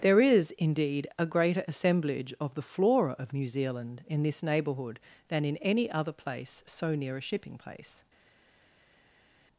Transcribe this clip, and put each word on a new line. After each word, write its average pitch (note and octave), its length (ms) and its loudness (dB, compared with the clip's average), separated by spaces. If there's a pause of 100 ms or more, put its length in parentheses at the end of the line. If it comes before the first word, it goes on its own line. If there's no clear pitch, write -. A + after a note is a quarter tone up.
There G3 180 6
is, A#3 380 6
indeed, D3 500 0 (120)
a E3 80 2
greater E3+ 400 2
assemblage D3 720 0
of D3 160 -4
the D3+ 80 -6
flora G3 540 2
of C3+ 160 -10
New C#3 140 -2
Zealand B2 580 -4
in D3+ 160 0
this D3+ 200 -2
neighbourhood C#3+ 560 -2 (300)
than D3+ 160 -2
in D3 140 -2
any A3+ 340 0
other D#3 220 -4
place - 500 -10
so D#3+ 300 -4
near C3+ 220 -4
a C3+ 40 -8
shipping - 360 -8
place. - 480 -18 (1500)